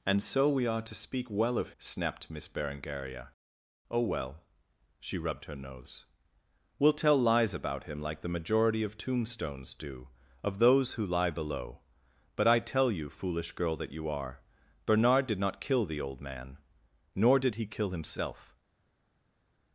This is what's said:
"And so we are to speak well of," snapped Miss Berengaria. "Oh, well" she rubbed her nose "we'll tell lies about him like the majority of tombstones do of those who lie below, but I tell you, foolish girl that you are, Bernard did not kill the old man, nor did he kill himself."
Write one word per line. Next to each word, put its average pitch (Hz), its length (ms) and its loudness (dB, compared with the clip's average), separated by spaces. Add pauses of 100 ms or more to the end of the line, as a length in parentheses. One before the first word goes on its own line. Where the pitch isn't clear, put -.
"And 98 180 4
so 135 260 4
we 135 160 2
are 113 160 0
to 110 140 -6
speak 127 340 -2
well 113 300 2
of," 90 180 -4
snapped - 540 -4
Miss 78 160 -8
Berengaria. 69 840 -6 (600)
"Oh, 117 80 2
well" 76 420 -2 (560)
she - 220 -4
rubbed 78 240 -4
her 76 100 -10
nose 67 520 -12 (720)
"we'll 147 120 8
tell 151 240 4
lies 117 380 4
about 71 300 -4
him 76 180 -6
like 78 200 -4
the 87 140 -2
majority 110 460 2
of 104 160 -4
tombstones 85 760 -4
do 65 320 -10 (340)
of 98 160 -4
those 127 360 6
who 107 120 -2
lie 87 240 0
below, 73 480 -4 (560)
but 107 140 2
I 117 100 6
tell 127 320 2
you, 78 180 -2
foolish 85 440 -4
girl 82 240 0
that 76 160 -6
you 78 160 -6
are, 69 340 -6 (420)
Bernard 120 440 4
did 104 100 0
not 98 220 -2
kill 127 260 2
the 76 140 -4
old 69 200 -6
man, 67 380 -10 (560)
nor 120 240 4
did 127 160 0
he 113 140 -4
kill 104 240 -4
himself." 82 640 -4 (1200)